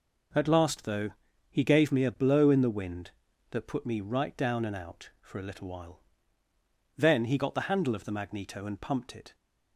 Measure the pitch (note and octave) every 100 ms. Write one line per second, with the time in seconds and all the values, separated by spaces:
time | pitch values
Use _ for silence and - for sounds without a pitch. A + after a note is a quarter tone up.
0 | _ _ _ D3+ D3 D#3+ D#3 - - G#2
1 | G#2 - _ _ _ - B2+ D3+ D3 C3+
2 | C3 - C3 D3 D3 C3+ B2 G#2 F#2+ F2
3 | F2 _ _ _ _ A#2+ - - A#2+ A2
4 | G2 B2 D3+ - B2+ A#2+ A2 G2 E2+ -
5 | - _ - G#2+ G2 F#2 F#2+ F2+ E2+ F2
6 | _ _ _ _ _ _ _ _ _ -
7 | D#3 C3+ A2+ C3+ C#3 - - G3 D3 G#2
8 | - G#2 G2+ G#2 F#2+ G#2 G2+ G2+ - C3
9 | A#2+ F#2+ - _ _ _ _